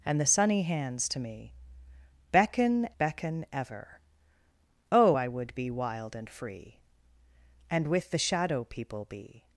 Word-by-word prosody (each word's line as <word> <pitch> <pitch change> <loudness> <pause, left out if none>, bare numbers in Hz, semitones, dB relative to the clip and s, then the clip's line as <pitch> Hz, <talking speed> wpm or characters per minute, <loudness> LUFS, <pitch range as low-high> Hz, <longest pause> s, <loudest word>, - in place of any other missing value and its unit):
And 150 0 0
the 150 - 0
sunny 200 +6 +5
hands 140 -8 -2
to - - -3
me 115 - -12 0.8
Beckon 240 +3 +4
beckon 160 +1 -3
ever. 135 -4 -9 0.9
Oh! 230 -7 +8
I 125 -2 -1
would 125 -1 -8
be 125 -1 -5
wild 115 -3 -6
and 110 -1 -11
free - - -14 0.9
And 165 -2 0
with 180 +3 -1
the 170 - -1
shadow 170 -8 0
people 110 -3 -11
be. 105 +3 -17
140 Hz, 140 wpm, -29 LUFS, 120-175 Hz, 0.9 s, Oh